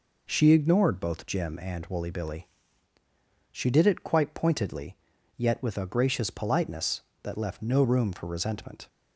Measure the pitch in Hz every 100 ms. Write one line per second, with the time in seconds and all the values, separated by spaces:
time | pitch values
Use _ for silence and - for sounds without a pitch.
0 | _ _ - - 151 156 147 185 180 92
1 | 85 80 - 95 82 78 92 87 80 90
2 | 85 87 78 80 - _ _ _ _ _
3 | _ _ _ _ _ - 131 131 190 180
4 | - 160 147 - 165 - 98 76 78 -
5 | _ _ _ - 120 117 120 101 95 120
6 | 127 - 110 - 107 143 175 80 - -
7 | _ _ - 101 104 - 110 135 127 127
8 | 110 90 85 85 110 104 - - - _
9 | _